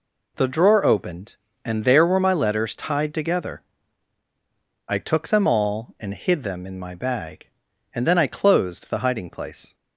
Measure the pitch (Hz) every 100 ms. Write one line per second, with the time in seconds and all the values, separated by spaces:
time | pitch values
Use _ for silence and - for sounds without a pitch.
0 | _ _ _ - 131 139 190 214 151 104
1 | 98 85 104 - _ _ 117 110 113 139
2 | 170 190 185 180 110 107 113 - - 147
3 | 151 156 151 180 113 73 _ _ _ _
4 | _ _ _ _ _ _ _ _ - 101
5 | - - - 107 160 113 104 107 117 _
6 | 101 101 - 170 113 90 92 92 90 90
7 | 131 120 82 80 - _ _ _ _ 123
8 | 135 180 143 - 202 165 92 85 - 107
9 | 127 123 87 - 73 - - _ _